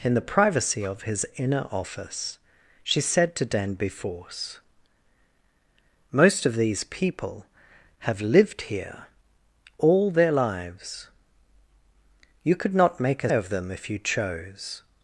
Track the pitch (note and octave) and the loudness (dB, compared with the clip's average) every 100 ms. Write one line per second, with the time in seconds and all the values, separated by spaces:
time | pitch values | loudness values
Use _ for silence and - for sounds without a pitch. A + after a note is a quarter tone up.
0 | B2 A#2+ - - G#3 D3+ - A#2 G2 G2 | 2 0 2 2 4 2 -2 -4 -4 -6
1 | - G#2 - - C3 C#3 - F#2+ F2+ - | -4 -4 -4 -4 -2 -2 -2 -6 -6 -10
2 | F2 - - - _ _ _ _ - D3+ | -10 -8 -10 -12 _ _ _ _ -2 0
3 | - - E3+ - B2 G#2+ G2 F#2 G2 - | 2 2 2 0 -2 0 -2 -2 -4 -4
4 | G2+ F2 - - - - _ _ _ _ | -8 -8 -12 -12 -12 -14 _ _ _ _
5 | _ _ _ _ _ _ _ _ _ _ | _ _ _ _ _ _ _ _ _ _
6 | _ B2+ F#3 G3 C#3 A2+ A2+ G2+ - - | _ 6 6 6 0 2 0 0 -6 -4
7 | F#3 - F#2+ G#2+ - _ _ - _ _ | -4 -4 -10 -10 -18 _ _ -20 _ _
8 | - G2+ G#2 D#3+ G#3+ - - G2+ F2 - | -4 -2 6 6 6 -2 -6 -6 -6 -14
9 | - _ _ _ _ _ - - D#3 F#3+ | -20 _ _ _ _ _ -20 2 4 4
10 | G3+ E3 E3+ C#3+ A#2+ F#2 F2 F#2 - - | 4 4 4 4 0 -2 -8 -12 -16 -16
11 | - _ _ _ _ _ _ _ _ _ | -18 _ _ _ _ _ _ _ _ _
12 | _ _ _ _ D3+ F3 G3+ F#3+ F3 - | _ _ _ _ 0 0 2 4 4 4
13 | B2+ C#3 A#2 B2 F#2 G2 F2+ F#2 - G#2 | 0 0 2 0 0 -4 -4 -8 -8 -6
14 | - - G2 E2+ F2+ G2 - - _ _ | -2 -2 -2 -6 -10 -14 -14 -14 _ _